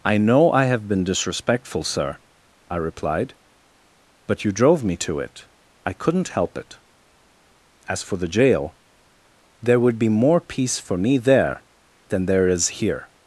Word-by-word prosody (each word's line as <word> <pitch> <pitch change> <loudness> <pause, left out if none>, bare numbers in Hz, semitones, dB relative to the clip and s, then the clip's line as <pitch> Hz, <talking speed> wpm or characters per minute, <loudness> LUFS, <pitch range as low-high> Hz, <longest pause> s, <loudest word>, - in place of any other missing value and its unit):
"I 105 +2 +2
know 125 +11 +5
I 135 +1 +4
have 125 -5 -1
been 100 -3 0
disrespectful, 95 0 -2
sir," - - -3 0.5
I 85 - -5
replied; 80 -1 -4 0.9
"but - - -3
you 105 - 0
drove 130 - +4
me 90 -5 -2
to - - -4
it; - - -11 0.4
I 90 - -3
couldn't 170 - -1
help - - -3
it. - - -13 1.1
As - - -4
for 100 - -6
the 90 0 -4
jail, 115 +10 +2 0.9
there 120 +1 +4
would 120 -2 +2
be 115 - +2
more 130 +11 +4
peace 130 -4 -3
for 95 - -5
me 120 +10 +2
there 135 +1 +3 0.5
than 95 -3 -1
there 95 -1 +3
is 90 -2 +3
here." - - -4
110 Hz, 160 wpm, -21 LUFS, 95-130 Hz, 1.1 s, know